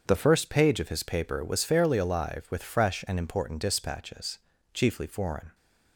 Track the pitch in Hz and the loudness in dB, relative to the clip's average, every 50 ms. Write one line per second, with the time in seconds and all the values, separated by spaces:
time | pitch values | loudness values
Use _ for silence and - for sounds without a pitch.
0 | _ - 98 - - 139 160 - - - - 147 156 156 120 - 82 - 82 - | _ 2 0 4 6 4 4 4 2 0 4 4 6 6 4 2 -2 -4 -4 -6
1 | - - - 85 82 - 67 71 76 90 - - - - 156 165 175 160 135 104 | -4 -2 -2 -2 -2 -2 -4 -4 -2 -2 -2 -2 0 2 2 2 4 4 2 2
2 | 90 87 90 85 76 - 82 - - _ 90 - - - - 120 113 98 - - | 2 2 0 -2 -2 -4 -6 -10 -8 _ -8 -8 -6 -2 2 2 2 2 2 -4
3 | - - 95 87 85 80 - 101 85 - 80 78 - 101 - - - 76 71 73 | -6 -2 -2 -2 -2 -2 -2 -4 -2 -2 -4 -2 -2 -2 -2 -2 -4 -4 -8 -6
4 | - - - - - - - _ _ _ _ _ _ _ _ - 131 117 - - | -10 -16 -16 -10 -10 -10 -10 _ _ _ _ _ _ _ _ 2 2 2 2 0
5 | - - - - 98 85 76 76 80 80 _ _ _ _ _ _ _ _ _ | -8 -8 -4 -4 -4 -4 -4 -6 -10 -14 _ _ _ _ _ _ _ _ _